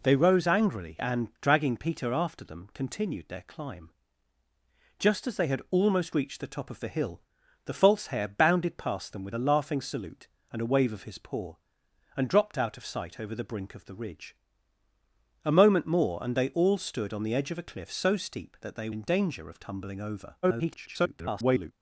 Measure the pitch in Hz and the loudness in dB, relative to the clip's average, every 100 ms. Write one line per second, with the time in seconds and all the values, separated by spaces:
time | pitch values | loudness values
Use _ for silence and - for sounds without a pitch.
0 | 135 135 175 185 170 190 214 113 82 80 | 4 6 6 6 4 2 2 0 -8 -6
1 | 120 123 113 _ 143 147 147 117 165 - | -2 -2 -4 _ 2 4 2 -2 -4 -4
2 | 123 131 170 - 92 82 95 - 135 - | -2 0 -2 -6 -14 -14 -14 -6 -6 -4
3 | 208 104 - 90 - - 143 87 82 _ | -4 -4 -8 -12 -12 -12 -10 -10 -16 _
4 | _ _ _ _ _ _ _ _ _ _ | _ _ _ _ _ _ _ _ _ _
5 | 202 202 254 208 147 135 - 180 208 185 | 0 2 -4 -2 0 0 0 2 4 2
6 | 170 151 131 - 139 - - 120 120 160 | 0 -2 -2 -8 -8 -8 -10 -8 -6 -4
7 | 104 85 _ _ _ _ - 139 196 208 | -4 -6 _ _ _ _ -12 6 6 6
8 | - 120 104 101 160 180 165 - 135 98 | -2 -4 -4 2 4 4 0 -4 -4 -4
9 | - 101 98 113 131 147 139 143 - 131 | -6 -8 -6 -2 2 2 2 -4 -4 -6
10 | 90 - - _ _ 117 117 135 127 107 | -8 -12 -20 _ _ -6 2 2 2 -2
11 | - - - 123 87 - _ _ _ _ | -12 -16 -8 -6 -6 -12 _ _ _ _
12 | _ - 131 196 - - 113 - - - | _ -4 4 4 2 -2 -4 -4 -10 -8
13 | 87 - 107 110 110 107 95 98 - 98 | -8 -8 -8 -6 -6 -6 -8 -12 -14 -10
14 | 110 80 - _ _ _ _ _ _ _ | -10 -10 -18 _ _ _ _ _ _ _
15 | _ _ _ _ 156 160 208 185 - 170 | _ _ _ _ 2 8 8 6 2 2
16 | 113 87 123 123 131 170 185 202 - - | 2 0 -2 0 0 2 2 2 -4 -6
17 | 101 107 110 123 143 170 - - 85 - | -4 -4 -2 -2 -2 -8 -10 -12 -10 0
18 | 185 202 - 110 - _ 107 - 110 110 | 0 0 -4 -10 -12 _ -10 -8 -6 -6
19 | 104 185 196 - - - - 98 98 98 | -2 0 0 -4 -12 -14 -10 -8 -8 -8
20 | 104 104 - - 185 117 165 - - - | -6 -8 -10 0 0 2 -4 -6 -16 -2
21 | 175 - 85 104 123 127 82 _ | -2 0 -6 0 2 2 0 _